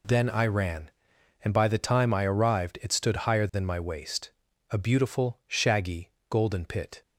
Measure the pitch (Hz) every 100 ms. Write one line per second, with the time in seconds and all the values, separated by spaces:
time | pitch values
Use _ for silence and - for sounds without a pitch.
0 | - 120 120 107 113 101 92 82 78 _
1 | _ _ _ _ - 107 107 110 - 123
2 | 120 98 98 101 113 104 90 - - -
3 | 117 98 - 110 104 101 92 87 87 78
4 | 73 - - _ _ _ _ 104 113 131
5 | 131 - 127 - _ - 127 104 90 85
6 | 87 _ _ 117 110 95 85 101 80 -
7 | _